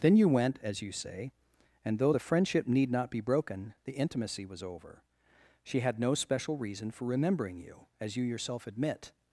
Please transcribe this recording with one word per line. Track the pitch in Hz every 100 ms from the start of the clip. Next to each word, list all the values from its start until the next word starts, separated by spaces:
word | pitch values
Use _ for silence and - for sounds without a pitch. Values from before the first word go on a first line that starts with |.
Then | 156 214
you | 196
went, | 131 127 135
as | 107 98
you | 101
say, | - - 92 131 _ _ _ _ _
and | 110 110
though | 135
the | 156
friendship | - 170 185 170 -
need | 127 135
not | 123 123
be | 113
broken, | 107 139 - 95 104 -
the | -
intimacy | 135 147 131 107 -
was | 95 90
over. | 92 87 78 - _ _ _ _ _ _
She | - 135
had | 123 113
no | 120
special | 143 - 131 - 151
reason | 107 101 107
for | -
remembering | 123 127 165 185 101 90
you, | 85 - - _
as | 107 113
you |
yourself | 123 117 - 123
admit. | - 107 151 120 - _ _